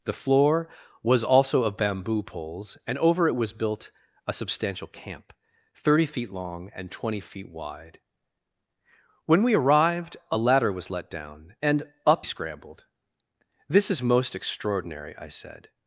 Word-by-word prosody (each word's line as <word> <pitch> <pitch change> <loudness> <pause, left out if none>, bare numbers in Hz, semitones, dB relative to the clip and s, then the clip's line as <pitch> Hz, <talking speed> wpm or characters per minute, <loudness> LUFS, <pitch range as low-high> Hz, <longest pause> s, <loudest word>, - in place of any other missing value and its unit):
The - - -3
floor 145 +5 +2 0.3
was 120 0 +4
also 130 +1 +4
of 105 -2 -2
bamboo 105 +1 -2
poles 85 +1 -9
and 120 +3 -3
over 170 +2 +3
it - - 0
was 115 -4 -1
built 110 -1 -5 0.4
a - - -2
substantial - - -3
camp - - -15 0.4
thirty 155 +2 +3
feet 125 -8 -7
long 90 0 -9
and 90 -1 -10
twenty 110 -2 -5
feet 100 0 -14
wide. 80 0 -13 1.3
When 165 +6 +5
we 245 -1 +3
arrived 165 +3 +3
a - - +1
ladder 120 0 +3
was 90 -2 -7
let 90 -2 -7
down 80 +4 -13
and 150 0 +2 0.2
up 155 +2 +5
scrambled. - - -6 0.8
"This 200 +1 +5
is 180 -9 +2
most 125 -3 +2
extraordinary," 90 -7 -4
I - - -13
said. - - -9
115 Hz, 150 wpm, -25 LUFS, 95-150 Hz, 1.3 s, When